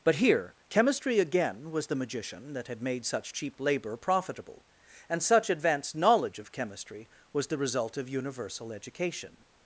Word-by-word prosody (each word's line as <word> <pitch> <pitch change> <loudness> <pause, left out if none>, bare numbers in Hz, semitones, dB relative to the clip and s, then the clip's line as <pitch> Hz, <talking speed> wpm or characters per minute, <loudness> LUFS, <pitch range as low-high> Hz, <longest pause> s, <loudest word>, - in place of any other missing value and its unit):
But 165 -1 +5
here 420 - +4
chemistry 255 0 +4
again 170 -2 +1
was 155 -2 -3
the 150 - -2
magician 130 +2 -6
that 125 -3 -7
had 120 -3 -9
made 125 -2 -3
such - - -2
cheap 145 -3 -6
labor 135 -6 0
profitable. 185 +7 -2 0.4
And 170 0 -1
such 225 +4 +6
advanced 155 -5 +1
knowledge 210 - +5
of 105 - -15
chemistry 110 -2 -8 0.2
was 145 -2 -1
the 155 - -2
result 130 -4 -1
of 135 -2 -5
universal 130 -4 -6
education. 170 - -6
145 Hz, 160 wpm, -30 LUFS, 125-180 Hz, 0.4 s, such